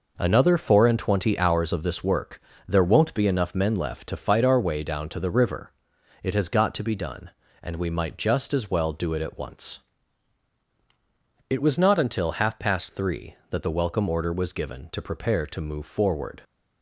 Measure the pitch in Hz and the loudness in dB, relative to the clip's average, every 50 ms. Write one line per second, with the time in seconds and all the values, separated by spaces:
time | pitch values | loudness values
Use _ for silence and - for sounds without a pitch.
0 | _ _ _ - 87 87 98 120 143 175 175 165 - - 107 101 113 120 117 113 | _ _ _ -2 0 4 4 4 6 4 2 2 4 6 6 8 8 6 4 2
1 | - - 101 98 - 113 101 - 90 90 85 85 85 82 92 80 80 90 80 - | 2 2 0 2 2 0 2 2 2 2 2 2 2 0 -2 -2 -2 -4 -4 -2
2 | - 95 92 73 - _ - - _ _ - - - - 92 98 92 87 107 139 | -2 0 0 0 -2 _ -18 -20 _ _ -20 -20 -6 2 2 2 4 6 6 4
3 | 165 - - 107 104 101 92 90 87 - - 92 95 107 113 92 76 62 58 - | 4 4 0 0 0 2 2 0 -2 -2 0 0 0 0 0 -2 -2 -4 -6 -10
4 | - - 98 - - - 101 113 123 127 131 127 101 87 76 76 78 78 76 73 | -8 -8 -8 -4 0 0 2 2 4 2 2 2 2 0 -2 -2 -4 -4 -4 -6
5 | 76 76 - 85 85 90 90 123 123 - - - - - _ _ _ _ _ _ | -6 -6 -6 -4 -4 0 2 2 2 2 0 -8 -10 -16 _ _ _ _ _ _
6 | _ _ _ _ - 92 92 104 92 - - 107 110 - - - 104 113 110 95 | _ _ _ _ -6 -2 0 0 -2 2 2 2 2 2 -2 -4 -4 -4 -4 -4
7 | 92 69 64 - 76 90 _ _ _ _ _ _ - - 85 82 87 85 82 85 | -6 -8 -8 -12 -14 -18 _ _ _ _ _ _ -10 -8 -4 -4 -4 -2 -2 -2
8 | 82 76 - - - 107 120 135 - - - 135 110 98 95 85 80 80 76 - | -2 -4 -6 -4 0 0 0 0 0 -2 -2 -2 -2 0 0 0 0 0 -2 -2
9 | 90 82 80 78 78 - - - 69 - - - - - - - _ _ _ _ | -4 -2 -2 -2 -4 -6 -6 -10 -12 -12 -12 -12 -10 -10 -10 -12 _ _ _ _
10 | _ _ _ _ _ _ _ _ _ _ _ _ _ _ _ _ _ _ _ _ | _ _ _ _ _ _ _ _ _ _ _ _ _ _ _ _ _ _ _ _
11 | _ _ _ _ _ _ _ _ _ _ 131 120 135 156 131 160 180 196 202 180 | _ _ _ _ _ _ _ _ _ _ -2 0 2 0 2 4 4 4 4 4
12 | 139 117 - 107 87 80 - - 104 110 - _ - 107 98 92 - - - - | 0 0 0 0 -2 -2 0 0 -2 -2 -2 _ -2 -2 0 -2 -4 -8 -6 -4
13 | 98 95 82 - - 62 - _ _ _ - 85 - 85 80 85 85 85 - 113 | -2 -2 -2 -4 -8 -16 -20 _ _ _ -6 -4 -2 -2 0 0 0 0 0 -2
14 | 104 87 82 82 80 85 85 90 92 85 - - 76 69 64 65 78 82 - - | -2 0 0 0 0 -2 -2 -2 -4 -4 -4 -6 -6 -6 -8 -14 -14 -10 -10 -10
15 | - - 82 - - 117 110 87 78 - - - 80 76 76 76 76 - - - | -8 -8 -10 -4 -2 -2 0 0 -2 -4 -6 -8 -6 -6 -6 -8 -8 -8 -2 0
16 | 104 98 82 73 67 - - - - _ _ _ _ _ _ _ | 0 0 0 -2 -6 -10 -10 -16 -20 _ _ _ _ _ _ _